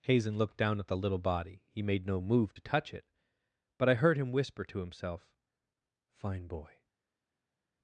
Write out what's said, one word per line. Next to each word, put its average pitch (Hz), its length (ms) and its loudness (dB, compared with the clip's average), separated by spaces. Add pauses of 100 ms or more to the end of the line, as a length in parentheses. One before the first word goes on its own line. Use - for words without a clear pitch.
Hazen 107 340 2
looked 107 200 0
down 107 220 2
at 95 80 -8
the 92 100 -2
little 95 220 0
body. 90 500 -2
He 107 120 -8
made 101 240 0
no 95 160 -2
move 107 340 2
to - 80 -20
touch - 320 -4
it, - 140 -14 (680)
but 127 120 4
I 127 60 6
heard 147 220 4
him 131 140 -2
whisper 127 320 -2
to - 160 -6
himself: 87 560 -8 (720)
"Fine 95 380 -8
boy." 82 340 -12 (1040)